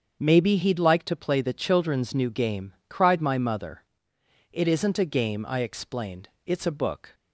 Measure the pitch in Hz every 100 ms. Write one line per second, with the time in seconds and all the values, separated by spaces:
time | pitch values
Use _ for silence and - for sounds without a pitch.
0 | _ _ 147 170 180 202 190 175 165 170
1 | - 165 - 139 127 123 - 180 160 135
2 | 120 139 123 110 113 101 95 _ _ -
3 | 185 180 151 131 120 107 85 - _ _
4 | _ _ _ _ _ - 170 160 208 196
5 | 170 135 113 104 110 127 113 - - 123
6 | 104 90 98 _ - 175 175 147 117 76
7 | - _ _